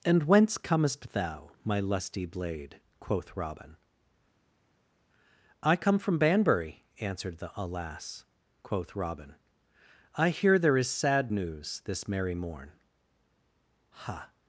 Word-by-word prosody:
"And 170 Hz, -2 st, +5 dB
whence 210 Hz, +7 st, +7 dB
comest 155 Hz, -5 st, 0 dB
thou, -, -, -5 dB
my 105 Hz, -2 st, 0 dB
lusty 95 Hz, -1 st, -3 dB
blade?" 85 Hz, -5 st, -8 dB, 0.2 s
quoth -, -, -5 dB
Robin. -, -, -8 dB, 1.8 s
"I 155 Hz, +3 st, +5 dB
come 200 Hz, +3 st, +3 dB
from 195 Hz, -6 st, 0 dB
Banbury," 155 Hz, -, +3 dB
answered 95 Hz, -4 st, -6 dB
the. 85 Hz, -1 st, -10 dB
"Alas!" 85 Hz, -5 st, -8 dB, 0.4 s
quoth 90 Hz, 0 st, -5 dB
Robin, 85 Hz, -6 st, -7 dB, 0.8 s
"I 160 Hz, +3 st, +4 dB
hear 190 Hz, +3 st, +5 dB
there 155 Hz, -7 st, +5 dB
is 125 Hz, -1 st, +1 dB
sad 140 Hz, -4 st, +2 dB
news 85 Hz, -7 st, -5 dB
this -, -, -5 dB
merry 95 Hz, -3 st, -2 dB
morn." 80 Hz, -5 st, -9 dB, 1.3 s
"Ha! -, -, -10 dB
100 Hz, 115 wpm, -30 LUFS, -, 1.8 s, whence